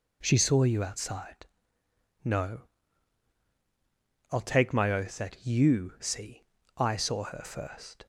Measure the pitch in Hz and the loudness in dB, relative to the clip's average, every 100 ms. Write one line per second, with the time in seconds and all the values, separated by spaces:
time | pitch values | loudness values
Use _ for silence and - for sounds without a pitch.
0 | _ _ - 131 - 135 131 110 95 - | _ _ 2 4 6 4 4 2 -2 -6
1 | - 92 - - - _ _ _ _ _ | -8 -8 -10 -18 -20 _ _ _ _ _
2 | _ _ 123 101 92 113 - _ _ _ | _ _ 0 0 0 -8 -16 _ _ _
3 | _ _ _ _ _ _ _ _ _ _ | _ _ _ _ _ _ _ _ _ _
4 | _ _ _ 123 - 135 123 117 101 98 | _ _ _ -4 2 4 4 2 2 0
5 | 95 - 98 - 123 117 151 113 90 - | -4 -8 -10 -8 -4 4 4 4 -2 -10
6 | - - 110 120 _ _ _ - 120 107 | -8 -8 -10 -18 _ _ _ -2 -2 0
7 | - 107 101 - - - - - - - | -4 -4 -6 -10 -10 -10 -10 -14 -18 -18